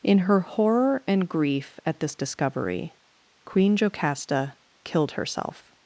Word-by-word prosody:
In 200 - +6
her 195 +1 +4
horror 240 +8 +2
and 190 -2 +2
grief 140 -4 -1
at 160 - -2
this 150 -2 -3
discovery, 130 -9 -3 0.5
Queen 195 +2 +4
Jocasta 145 -9 -1 0.3
killed 155 -5 0
herself. - - -6
165 Hz, 125 wpm, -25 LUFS, 140-200 Hz, 0.5 s, In